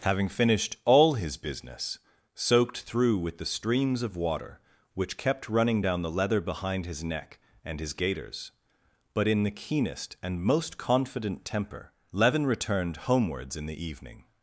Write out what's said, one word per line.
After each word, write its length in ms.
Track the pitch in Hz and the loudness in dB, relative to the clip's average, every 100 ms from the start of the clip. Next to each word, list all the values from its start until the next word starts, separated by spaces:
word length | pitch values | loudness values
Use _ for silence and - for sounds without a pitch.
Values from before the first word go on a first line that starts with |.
Having 280 | 98 98 98 | 2 2 0
finished 480 | - 117 107 - - | 2 4 4 0 -2
all 300 | - 135 160 | 6 8 8
his 240 | 127 82 65 | 4 -4 -4
business, 600 | 76 67 64 62 - - _ _ _ | -8 -8 -12 -10 -10 -12 _ _ _
soaked 480 | - - 120 123 - | -6 4 4 4 -2
through 380 | - 117 123 101 | -4 2 4 4
with 180 | 85 - | -2 -4
the 80 | |
streams 560 | 82 - 110 123 135 123 | -6 -4 0 0 0 -2
of 140 | 117 | -4
water 440 | 90 85 78 - - _ _ _ | -2 -2 -2 -6 -16 _ _ _
which 200 | 92 95 | -4 -4
kept 320 | - 131 135 - | -2 -2 -2 0
running 360 | 113 117 110 | 2 4 2
down 220 | 95 87 | 2 0
the 80 | 85 | -2
leather 280 | 85 98 107 | 0 2 0
behind 460 | 87 85 95 95 | 0 -4 -4 -4
his 180 | 87 76 | -4 -6
neck 360 | 80 78 - - _ _ | -4 -6 -8 -20 _ _
and 140 | 82 78 | -10 -6
his 140 | 78 | -6
gaiters, 580 | - 90 87 55 - - _ _ _ _ _ _ | -2 -2 -2 -8 -12 -14 _ _ _ _ _ _
but 140 | 107 107 | 0 2
in 160 | 107 | 4
the 80 | 104 | 2
keenest 640 | 101 - 151 104 - - - | -2 -2 0 0 -2 -12 -8
and 180 | 92 87 | -4 0
most 360 | 95 151 160 - | 2 2 0 -10
confident 680 | - 127 131 120 107 - | 2 2 2 -4 -4 -4
temper, 480 | - 107 101 - - _ _ | -4 -4 -4 -10 -16 _ _
Levin 340 | 92 113 151 143 | 4 4 4 0
returned 500 | 117 - 98 87 80 | 0 0 0 0 -4
homewards 600 | - 127 101 67 65 78 | 2 2 2 -2 -8 -8
in 80 | |
the 180 | 76 78 | -6 -6
evening. 400 | 82 71 64 57 _ _ | -8 -8 -14 -16 _ _